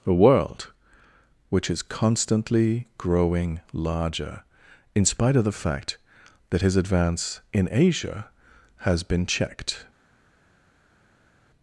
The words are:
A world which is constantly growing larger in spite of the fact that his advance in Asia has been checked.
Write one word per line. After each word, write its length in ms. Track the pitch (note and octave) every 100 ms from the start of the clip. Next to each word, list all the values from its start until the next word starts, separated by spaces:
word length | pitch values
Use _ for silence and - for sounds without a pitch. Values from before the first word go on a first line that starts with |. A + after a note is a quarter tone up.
A 100 | -
world 580 | F2+ A2 B2+ - - - _ _ - _ _ _ _ _
which 200 | F#2+ -
is 140 | E2+
constantly 1040 | - - A2+ A2+ - A2 A2 A#2 A2+ A#2 B2 -
growing 600 | F2+ F2 F2 F2 F2 E2 -
larger 720 | - D#2+ E2 E2 D#2+ D2 - _ _ - - _
in 100 | G#2+
spite 300 | F#2 - A#2+
of 80 | C3+
the 80 | G#2+
fact 460 | - E2+ C#2 - - _ - - _ _
that 140 | F2
his 160 | F#2+ F#2+
advance 640 | F#2 F2+ E2+ E2+ - - _
in 160 | G2+ F#2
Asia 560 | A2 F3+ D3+ - F#2 - _ _ - _ _
has 240 | - F2
been 220 | - F2
checked. 600 | F2 - - - - - - _ _ _ _ _ _ _ _ _ _ _ _ _ _ _ _ _